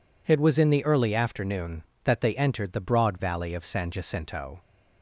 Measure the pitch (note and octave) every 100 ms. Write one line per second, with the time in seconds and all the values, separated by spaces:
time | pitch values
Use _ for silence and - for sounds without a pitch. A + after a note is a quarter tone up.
0 | _ _ - D3+ D#3 C#3 D3+ C#3+ D3 D3
1 | A#2 G#2+ A#2+ - G2 G2 E2+ D#2+ - _
2 | - A#2+ A#2 A2 C#3+ B2 G2 G#2 F#2 A#2+
3 | A2+ F2+ F#2 F2 E2+ E2+ - - F2 F2+
4 | - F2+ D#2 D#2+ C2+ E2 _ _ _ _